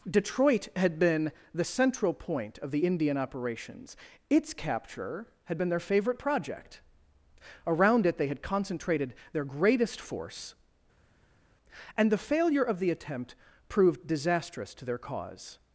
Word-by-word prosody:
Detroit 225 Hz, +4 st, +3 dB
had 180 Hz, -3 st, +2 dB
been 155 Hz, -3 st, +3 dB, 0.2 s
the 170 Hz, +1 st, -1 dB
central 255 Hz, -6 st, +2 dB
point 115 Hz, -, -6 dB
of 145 Hz, -1 st, -8 dB
the 145 Hz, -, +1 dB
Indian 155 Hz, -5 st, +2 dB
operations; 130 Hz, -, -6 dB, 0.3 s
its 310 Hz, +2 st, +3 dB
capture 230 Hz, -6 st, -6 dB, 0.2 s
had 170 Hz, -2 st, -4 dB
been 180 Hz, -1 st, 0 dB
their 170 Hz, -, +1 dB
favorite 200 Hz, +8 st, +1 dB
project; 285 Hz, +1 st, -4 dB, 0.8 s
around 195 Hz, +7 st, +5 dB
it 170 Hz, -2 st, +2 dB
they 145 Hz, -, +2 dB
had 145 Hz, -, -6 dB
concentrated 170 Hz, -, -2 dB, 0.2 s
their 155 Hz, -3 st, -2 dB
greatest 205 Hz, -, +2 dB
force, -, -, -9 dB, 1.4 s
and 215 Hz, 0 st, +4 dB
the 215 Hz, -, +5 dB
failure 295 Hz, -, +2 dB
of 225 Hz, -7 st, -2 dB
the 185 Hz, -2 st, +2 dB
attempt 130 Hz, -6 st, -6 dB, 0.3 s
proved 185 Hz, -5 st, +4 dB
disastrous 170 Hz, +2 st, -1 dB
to 130 Hz, -, -16 dB
their 120 Hz, -1 st, -3 dB
cause. -, -, -10 dB
175 Hz, 135 wpm, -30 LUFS, 155-220 Hz, 1.4 s, around